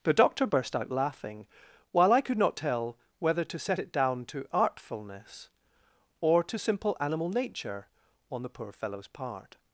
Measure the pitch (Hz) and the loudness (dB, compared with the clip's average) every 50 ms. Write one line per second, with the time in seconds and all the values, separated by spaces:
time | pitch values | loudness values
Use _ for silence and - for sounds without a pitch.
0 | _ 160 151 - 226 294 - - 277 208 160 135 123 - - 123 113 - 127 131 | _ 2 6 6 6 4 4 0 0 2 2 0 0 0 -4 -4 -4 -2 -2 -2
1 | 135 147 - - - 110 107 104 107 _ _ - - - - _ _ _ - 175 | -2 -2 -4 -8 -10 -10 -10 -12 -16 _ _ -20 -20 -20 -20 _ _ _ 4 4
2 | 180 190 226 269 277 - 254 208 208 165 - - 156 151 123 117 117 120 120 _ | 6 6 6 4 4 0 0 2 2 2 2 -2 -2 -2 0 0 -2 -4 -8 _
3 | _ _ _ _ 170 160 160 170 165 - - 156 - - 185 165 139 - - 147 | _ _ _ _ 0 2 2 2 -2 -4 -6 -8 -2 -2 -2 -2 -2 -4 0 2
4 | 135 131 127 123 120 - - 139 - - - 180 226 - - - - - 131 107 | 2 2 2 -2 -6 -8 -10 -10 -8 -2 0 2 2 2 0 -8 -10 -10 -8 -8
5 | 107 101 98 98 - - - - - _ _ _ _ _ _ _ _ _ _ _ | -8 -10 -14 -14 -16 -18 -20 -20 -20 _ _ _ _ _ _ _ _ _ _ _
6 | _ _ _ _ - 160 165 170 170 - - 214 - - 208 196 - 214 - - | _ _ _ _ 2 4 4 4 2 0 -6 -2 0 -2 -2 0 0 -2 -2 0
7 | 143 147 156 160 165 175 196 240 254 - - - - 117 101 101 101 _ _ _ | -2 -2 0 -2 -2 -2 -2 -2 -4 -4 -8 -8 -8 -6 -8 -8 -10 _ _ _
8 | _ _ _ _ _ _ 135 120 123 123 _ - 113 104 - _ - 104 101 98 | _ _ _ _ _ _ -8 -8 -8 -8 _ -10 -12 -12 -8 _ -6 -6 -6 -8
9 | 98 - - - 131 123 107 95 - _ - _ _ _ | -12 -16 -12 -10 -8 -8 -8 -10 -14 _ -20 _ _ _